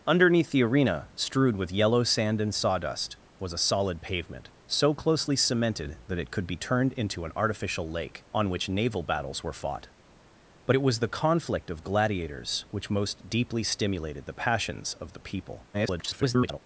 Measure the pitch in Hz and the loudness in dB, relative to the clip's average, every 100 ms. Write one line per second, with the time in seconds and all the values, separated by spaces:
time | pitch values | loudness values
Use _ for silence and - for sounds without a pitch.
0 | - 175 180 170 156 139 117 139 123 78 | 4 6 8 6 4 4 4 6 4 2
1 | - - - 135 131 98 90 95 107 120 | -4 -8 -2 2 4 2 -2 2 4 4
2 | 120 - 107 107 107 98 107 92 80 - | 2 2 2 2 0 0 0 0 -2 -6
3 | - - - _ 95 85 - 104 98 85 | -8 -10 -20 _ -6 -2 0 2 0 -2
4 | - 90 80 65 - - - - 147 147 | -4 -6 -6 -12 -16 -20 -6 2 2 2
5 | 160 160 - 135 - 120 117 104 76 76 | 2 2 2 0 2 2 0 -2 -6 -10
6 | - 87 71 - 87 90 - 127 131 127 | -6 -4 -2 -4 -4 -6 -2 0 0 0
7 | 104 - 82 - 110 104 98 - 80 82 | -4 -4 -6 -2 -2 -2 -4 -4 -4 -4
8 | 82 - - 107 101 90 - 95 117 101 | -6 -10 -4 -2 0 -2 -2 0 0 -2
9 | 78 78 69 69 82 - 73 67 - - | -2 -2 -2 -6 -8 -6 -6 -6 -10 -20
10 | _ - - - - - - 131 139 113 | _ -20 -20 -20 -20 -8 0 4 4 2
11 | 113 - 156 165 - 90 - 80 87 101 | -2 0 2 2 0 -4 -4 -10 0 2
12 | 110 95 80 69 - - - 104 - 101 | 2 0 -4 -8 -8 -8 -6 -8 -2 -2
13 | 101 - 95 113 120 117 107 - 104 92 | -2 -6 -2 -2 0 -2 -4 -2 -2 -2
14 | 78 71 - - 123 113 - 60 - - | -4 -8 -10 -6 -2 0 -2 -8 -10 -10
15 | 82 - - 95 - - - 104 107 87 | -12 -14 -8 -8 -8 -16 -10 -2 -2 -2
16 | - - 135 123 123 71 | -6 -2 2 2 0 -2